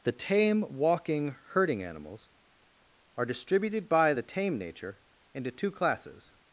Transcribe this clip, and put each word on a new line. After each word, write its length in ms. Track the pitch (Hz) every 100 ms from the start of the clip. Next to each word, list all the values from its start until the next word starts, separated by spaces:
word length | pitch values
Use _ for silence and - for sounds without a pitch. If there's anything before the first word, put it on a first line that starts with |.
The 80 | -
tame 540 | - - 202 214 214 208
walking 680 | 135 156 170 - 151 147 127 -
herding 340 | 190 185 110
animals 460 | 90 78 76 104 - _ _ _ _ _ _ _ _
are 100 | -
distributed 640 | 120 120 - 190 214 220 170
by 260 | 160 160
The 100 | 139
tame 360 | - 190 196 127
nature 420 | 87 - 92 98 _ _ _
into 180 | 139 127
two 200 | - 202
classes. 640 | 190 170 117 - - - _ _